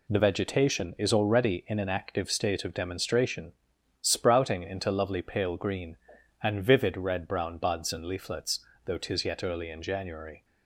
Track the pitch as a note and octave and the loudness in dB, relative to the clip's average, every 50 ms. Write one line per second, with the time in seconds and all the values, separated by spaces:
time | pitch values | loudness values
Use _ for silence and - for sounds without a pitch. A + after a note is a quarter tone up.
0 | _ - G2+ G2+ G#2 G2+ F#2+ - G2 - - C#3 C#3 C#3+ - - F#2+ E2+ - - | _ 0 2 4 4 4 4 2 -2 0 2 2 2 4 2 -2 -4 -6 -4 -2
1 | G#2+ F#2+ A#2 G#2+ G#2 G#2 A2+ B2 A#2+ A2 F2+ F2 _ - G#2+ G#2 G2+ F#2+ F#2+ G2+ | 0 2 4 4 4 4 4 4 4 2 -2 -2 _ -4 -4 -2 -2 -2 -2 -4
2 | - - _ G#2 F#2 - - - - G2+ G2 F2 - F2+ - - F2+ F2+ F2 F2 | -4 -4 _ -4 -2 -2 -2 0 0 0 0 -2 -4 -6 -4 -4 -4 -4 -4 -6
3 | - - A#2 A#2+ B2+ - - - E2 D#2 _ _ _ _ _ _ _ _ _ _ | -2 2 2 2 2 2 -2 -10 -12 -14 _ _ _ _ _ _ _ _ _ _
4 | - - - - - A#2+ A#2 C3 C3+ - G#2+ F2+ E2+ F#2+ F#2+ F#2+ - G#2+ G2 G2 | 0 0 0 4 6 6 6 6 4 2 -2 -4 -4 -8 -8 -2 -2 0 0 0
5 | G2 F#2+ F#2+ F2+ - - - G#2+ F#2+ F2+ F2 E2+ - G2+ F#2+ F#2 F2 E2 E2 _ | 0 0 -2 -4 -4 -2 -2 -2 0 0 -2 -2 -2 -2 -2 -2 -6 -10 -14 _
6 | _ - - - _ _ _ _ - G#2+ G#2 G2+ F#2 G2 C3+ C3 - F#2+ F2+ F#2+ | _ -20 -20 -20 _ _ _ _ -2 -2 0 2 8 8 8 8 8 0 0 -2
7 | F#2 F#2+ F#2 F2+ E2 - G2 F2+ E2+ E2+ E2+ E2 - F2+ E2+ E2 E2 - F2 E2 | -2 -2 -2 -2 -2 -2 -2 -2 -2 -4 -4 -2 0 0 0 0 -4 -6 -6 -6
8 | E2 F2 F#2+ F2+ - - F2+ D2+ - - - - _ _ _ _ _ - F2+ E2 | -4 -6 -6 -6 -6 -8 -10 -8 -4 -6 -6 -6 _ _ _ _ _ -6 -6 -6
9 | - - G2 E2+ - F#2 E2 - - F#2 F2 E2+ E2+ E2 D#2 D#2+ D#2+ E2+ F#2+ G2 | -4 -4 -4 -2 -2 -2 -4 -2 -4 -4 -4 -4 -6 -8 -10 -8 -4 -4 -4 -4
10 | F#2+ F2+ D#2+ D#2 D#2 D#2 D2+ - _ _ _ _ _ | -4 -8 -10 -10 -10 -12 -14 -16 _ _ _ _ _